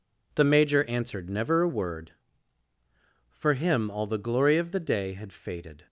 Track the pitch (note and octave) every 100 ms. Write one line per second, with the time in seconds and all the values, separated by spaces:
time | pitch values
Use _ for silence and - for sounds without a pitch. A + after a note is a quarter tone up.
0 | _ _ _ - C#3+ D3 D3 C#3+ C#3+ A#2+
1 | A#2 G2 F2 G2+ A#2 E3 F3 A#2+ F2+ D#2+
2 | D#2+ _ _ _ _ _ _ _ _ _
3 | _ _ _ _ D3+ C3+ F3 C3+ G#2+ G#2
4 | G#2 G#2+ A2 A#2+ C#3+ D#3+ E3+ F#3 D#3 G#2+
5 | F#2+ F#2+ G#2 - - F2 E2 D2+ -